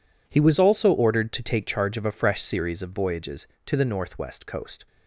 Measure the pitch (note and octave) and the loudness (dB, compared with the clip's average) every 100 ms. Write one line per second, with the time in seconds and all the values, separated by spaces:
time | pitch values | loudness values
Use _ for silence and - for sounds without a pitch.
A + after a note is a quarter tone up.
0 | _ _ _ D3+ D3+ D3+ F#3+ G#3+ G#3 D#3+ | _ _ _ 4 4 6 4 6 2 4
1 | A2+ A2+ A2 - A2 A2+ - - G2+ A2 | 2 2 -2 -6 -2 -2 -2 -2 -2 -2
2 | G#2+ - A2 G2 - G2 E2+ E2+ F#2 G2 | -4 0 0 0 -4 -2 -2 -4 -8 -4
3 | F#2+ E2+ E2 C#2 - _ - C#3 C3 G2 | -2 -2 -6 -12 -14 _ -4 -2 0 -2
4 | F2+ - C2+ - - C#2+ - - - _ | -6 -8 -10 -10 -10 -10 -10 -18 -20 _